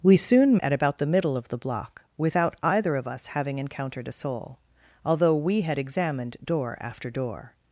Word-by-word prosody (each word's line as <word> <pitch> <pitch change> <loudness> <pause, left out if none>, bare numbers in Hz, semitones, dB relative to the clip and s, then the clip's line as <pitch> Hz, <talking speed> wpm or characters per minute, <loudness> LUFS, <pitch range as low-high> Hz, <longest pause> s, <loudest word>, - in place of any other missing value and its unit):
"'We 190 +1 +10
soon 250 +6 +7
at 140 -2 0
about 145 0 +1
the 145 - -1
middle 160 -5 +2
of 120 - -9
the 120 - -6
block, 120 -2 -7 0.2
without 165 +2 +1
either 185 -7 +2
of 130 -2 -4
us 130 +1 -7
having 140 -1 -4
encountered 135 -2 -7
a - - -8
soul, - - -6 0.5
although 160 0 +4
we 185 +8 +1
had 155 -5 -2
examined 135 -3 -3
door 145 -8 -3
after 120 +1 -9
door. 120 -3 -7
145 Hz, 185 wpm, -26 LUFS, 130-170 Hz, 0.5 s, We